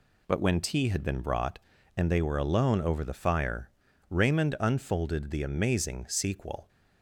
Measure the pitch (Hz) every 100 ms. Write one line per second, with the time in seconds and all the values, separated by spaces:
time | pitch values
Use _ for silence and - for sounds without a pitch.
0 | _ _ - 98 95 87 - 151 127 90
1 | 71 67 64 60 64 - _ _ _ -
2 | 87 85 78 73 71 95 135 104 82 76
3 | 67 65 90 85 65 58 - _ _ _
4 | _ 87 117 160 151 - 110 131 - 87
5 | 82 80 71 76 69 73 113 117 80 64
6 | 60 - 98 95 - - - _ _ _